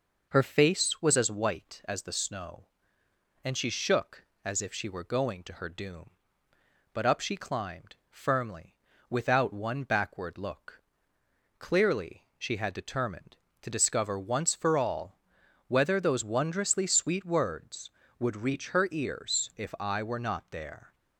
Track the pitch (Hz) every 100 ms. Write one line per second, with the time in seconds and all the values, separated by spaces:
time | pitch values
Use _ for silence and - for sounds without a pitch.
0 | _ _ _ 139 131 - 151 185 - -
1 | 156 135 107 104 110 87 _ - - 101
2 | - - - 98 85 90 _ _ _ _
3 | _ _ _ _ 131 131 120 - - 185
4 | - - _ _ 101 101 98 - 110 90
5 | 85 123 135 92 - - 87 87 98 85
6 | - _ _ _ _ _ _ _ _ 113
7 | 110 143 - 196 - 123 95 87 - -
8 | _ - - 131 117 85 82 _ _ _
9 | _ 120 123 127 113 101 110 135 131 107
10 | 98 - 90 82 98 - - - _ _
11 | _ _ _ _ _ _ - 175 208 127
12 | 82 - _ _ - 104 104 95 - 135
13 | 120 85 - - _ _ - 113 - 120
14 | 104 98 98 127 170 - 165 156 117 80
15 | 85 _ _ _ _ _ _ 123 143 196
16 | 175 127 107 117 156 175 196 - 190 -
17 | - 185 180 170 107 80 - - - _
18 | _ _ 120 107 123 135 - 180 190 156
19 | 113 67 - - - - 107 - 101 101
20 | 110 120 120 90 _ 85 76 80 - _
21 | _